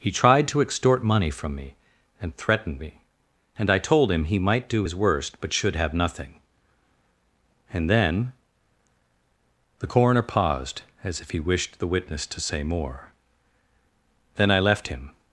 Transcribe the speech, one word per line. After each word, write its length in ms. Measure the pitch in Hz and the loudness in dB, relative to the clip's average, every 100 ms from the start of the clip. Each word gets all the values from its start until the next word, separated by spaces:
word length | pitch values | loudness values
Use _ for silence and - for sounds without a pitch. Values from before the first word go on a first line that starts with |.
"He 80 | 104 | -4
tried 380 | - 127 139 147 | 4 6 6 4
to 140 | 147 | 0
extort 420 | 135 - 131 127 | -2 0 2 2
money 260 | 107 110 80 | 2 2 0
from 240 | 73 76 | -4 -8
me, 220 | 69 69 _ _ _ _ _ | -8 -12 _ _ _ _ _
and 120 | 85 - | -12 -6
threatened 420 | - 110 - 69 | 0 0 -2 -10
me; 220 | 76 _ _ _ _ _ _ - | -12 _ _ _ _ _ _ -4
and 120 | 101 | 2
I 100 | 95 | 2
told 340 | - 156 120 | 4 4 4
him 100 | 85 78 | 2 0
he 120 | 101 | 0
might 300 | 92 120 - | 2 0 0
do 160 | 110 | -2
his 160 | 95 87 | -2 0
worst, 440 | 104 73 - - | 0 0 -4 -10
but 140 | - | -8
should 220 | - 104 82 | -4 -4 -2
have 180 | 80 | -2
nothing."" 460 | 82 87 - 65 - _ _ _ _ _ _ _ _ _ _ _ _ _ | 0 -2 -4 -16 -18 _ _ _ _ _ _ _ _ _ _ _ _ _
And 160 | 92 82 | -4 2
then" 440 | 113 90 90 123 - _ _ _ _ _ _ _ _ _ _ _ _ _ _ | 2 2 0 -4 -8 _ _ _ _ _ _ _ _ _ _ _ _ _ _
The 80 | - | 0
coroner 380 | 123 123 123 | 2 4 2
paused, 580 | 113 110 87 67 65 - - _ | 2 0 0 -2 -6 -14 -18 _
as 160 | 98 85 | -8 -8
if 100 | 78 | -6
he 80 | 85 | -6
wished 400 | 80 90 - - | 0 -2 -2 -6
the 80 | 90 | -2
witness 400 | 90 - 76 - | -2 -4 -10 -8
to 140 | - | -8
say 240 | - 76 | -6 -6
more." 480 | 76 85 71 65 - _ _ _ _ _ _ _ _ _ _ _ _ | -4 -4 -6 -10 -20 _ _ _ _ _ _ _ _ _ _ _ _
Then 160 | - 101 | 0 2
I 80 | 95 | 4
left 300 | 98 104 - | 4 2 -2
him." 260 | 64 67 _ _ | -12 -12 _ _